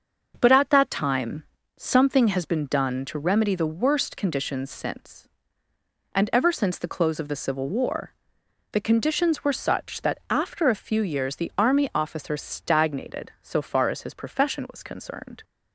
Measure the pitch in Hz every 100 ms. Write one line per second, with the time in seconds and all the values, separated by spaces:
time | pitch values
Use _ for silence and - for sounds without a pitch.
0 | _ _ _ - 240 262 285 - - -
1 | 143 135 113 156 - _ _ _ - 254
2 | 269 269 226 180 - 160 143 143 135 127
3 | 135 147 156 214 208 180 160 160 254 285
4 | - - 185 147 - 131 135 - - -
5 | - - _ _ _ _ _ _ _ _
6 | _ - 202 247 330 - 190 - 175 -
7 | 165 156 147 143 - 135 135 208 262 -
8 | - _ _ _ _ _ _ 208 - 226
9 | 294 - 339 311 285 262 - 127 - -
10 | 156 - _ 240 349 - 302 208 - 220
11 | 202 143 131 - 170 - 226 277 285 156
12 | 156 151 - 151 - - - 156 156 143
13 | - - - _ - 151 - 135 117 131
14 | - - - - 285 - - - - -
15 | - - - - - _ _